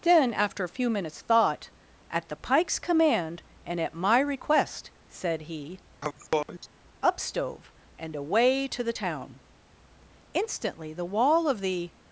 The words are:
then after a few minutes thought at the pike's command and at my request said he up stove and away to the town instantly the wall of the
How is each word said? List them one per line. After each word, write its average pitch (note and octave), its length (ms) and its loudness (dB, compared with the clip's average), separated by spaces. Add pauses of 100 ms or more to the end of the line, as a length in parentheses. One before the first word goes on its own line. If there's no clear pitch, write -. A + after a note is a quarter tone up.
then D#4 320 6
after G3+ 300 0
a F3 120 -6
few B3 140 0
minutes G3 320 -4
thought G#3+ 480 2 (400)
at E3+ 200 -4
the - 60 -8
pike's D#4+ 440 0
command A#3+ 640 2 (200)
and E3+ 160 -4
at D#3+ 140 -2
my G3 260 2
request - 680 0 (180)
said E3 340 -4
he D#3 380 -10 (1200)
up - 200 0
stove - 520 -6 (240)
and D#3+ 200 -10
away A#3+ 500 2
to B3+ 160 -6
the A3+ 100 -2
town D3 500 -6 (920)
instantly E3+ 600 -4
the F3 100 -4
wall C4 420 2
of B3 140 0
the F3+ 320 -4 (200)